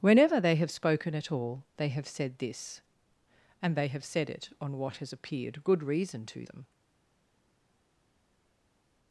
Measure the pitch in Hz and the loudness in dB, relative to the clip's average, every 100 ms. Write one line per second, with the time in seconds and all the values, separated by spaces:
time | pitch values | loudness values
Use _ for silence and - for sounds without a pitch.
0 | 190 226 311 285 175 160 165 - 165 151 | 8 8 8 6 4 4 2 0 2 2
1 | 170 151 - 143 120 131 - - 147 131 | 0 -4 -4 -4 -4 -6 -12 -4 -2 -2
2 | 139 - 135 131 120 - - - _ _ | -6 -4 -6 -4 -8 -6 -14 -16 _ _
3 | _ _ _ _ _ _ 180 151 143 143 | _ _ _ _ _ _ -2 0 -2 -4
4 | - 170 147 - - - 143 135 135 - | -2 -2 -2 -6 -12 -8 -6 -4 -6 -6
5 | 139 131 - 139 120 131 165 185 143 151 | -12 -12 -8 -6 -6 -4 2 2 2 -2
6 | 190 120 110 127 120 - 127 _ _ _ | -2 -8 -12 -12 -14 -16 -20 _ _ _
7 | _ _ _ _ _ _ _ _ _ _ | _ _ _ _ _ _ _ _ _ _
8 | _ _ _ _ _ _ _ _ _ _ | _ _ _ _ _ _ _ _ _ _
9 | _ | _